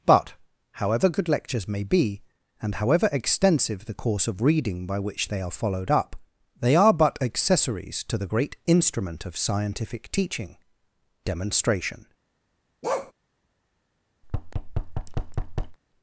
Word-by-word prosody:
But, - - +6 0.4
however 115 - +2
good 170 0 -2
lectures 125 - -1
may 100 -1 -3
be, 100 - +1 0.4
and 105 -1 -3
however 130 - +3
extensive 130 - +3
the 110 - -7
course 105 -3 0
of 100 - -4
reading 120 - +1
by 100 +2 -3
which 100 0 -3
they 100 -2 -4
are 90 -2 -6
followed 95 +1 -3
up, - - +2 0.4
they 125 +4 +4
are 210 +6 +8
but 155 -3 +2
accessories 125 -4 +1
to - - -3
the 100 -2 -5
great 110 +9 -2
instrument 130 - +2
of - - -9
scientific 105 +3 -3
teaching 175 - -3 0.7
demonstration. 100 +1 0
110 Hz, 115 wpm, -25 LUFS, 100-145 Hz, 0.7 s, are